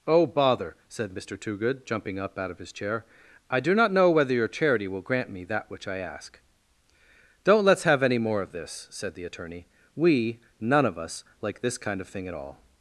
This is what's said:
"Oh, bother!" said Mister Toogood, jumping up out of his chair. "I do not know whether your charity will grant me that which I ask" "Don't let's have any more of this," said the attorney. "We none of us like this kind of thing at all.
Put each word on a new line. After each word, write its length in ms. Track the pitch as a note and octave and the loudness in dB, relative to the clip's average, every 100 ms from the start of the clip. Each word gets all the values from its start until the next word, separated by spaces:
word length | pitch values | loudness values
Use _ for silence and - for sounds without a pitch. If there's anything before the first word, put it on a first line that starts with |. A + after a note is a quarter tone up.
| - | 4
"Oh, 180 | E3 | 4
bother!" 520 | D#3 D3 C3+ A#2 F2 - _ | 4 4 4 2 -2 -10 _
said 240 | - G#2 | -8 -8
Mister 240 | F#2+ - G2 | -8 -10 -10
Toogood, 480 | - G2+ A2+ C3+ | -8 -4 -4 -4
jumping 320 | - A2 G#2 F#2+ | -6 -6 -4 -8
up 220 | G2 - | -8 -6
out 100 | F#2 | -8
of 80 | F2 | -10
his 140 | F2 | -14
chair. 340 | - G2+ A2+ - _ - - _ | -10 -6 -6 -10 _ -20 -20 _
"I 80 | B2+ | 0
do 160 | C#3 | 2
not 160 | G3+ A3+ | 2 4
know 180 | F#3+ F3+ | 6 6
whether 240 | D#3 C3+ | 6 4
your 140 | B2 A2 | 2 0
charity 400 | - D#3 A#2 G2 | 0 0 0 -2
will 160 | F#2+ | -8
grant 260 | F2+ B2+ - | -4 -4 -4
me 140 | G2 | -10
that 260 | F2+ G#2+ - | -6 -6 -6
which 180 | F#2+ - | -12 -8
I 100 | F#2+ | -8
ask" 420 | F2 D2 - - _ _ _ _ _ _ _ _ _ _ | -8 -10 -18 -20 _ _ _ _ _ _ _ _ _ _
"Don't 220 | - G#3+ | 4 6
let's 180 | G3 F#3 | 6 4
have 180 | E3+ C#3+ | 4 4
any 160 | C3 A#2+ | 4 2
more 240 | A2+ G#2 | 0 -2
of 140 | F2+ | -4
this," 340 | F2 D2+ - - | -8 -12 -14 -16
said 240 | - G2 | -10 -10
the 100 | D#2+ | -8
attorney. 420 | F2 - E2+ F2 - _ _ - | -12 -10 -12 -14 -16 _ _ 2
"We 420 | E3+ C#3 A2+ A2+ _ _ | 4 4 2 -6 _ _
none 240 | A2 D3 | 2 4
of 120 | B2 E2 | 4 -2
us 280 | E2 - _ _ | -10 -12 _ _
like 180 | G#2+ - | -8 -4
this 180 | B2 - | -4 -4
kind 220 | - G2 | -6 -6
of 80 | F2+ | -8
thing 220 | G2+ F#2 | -10 -8
at 80 | |
all. 260 | E2 C#2 C#2 _ _ | -10 -12 -16 _ _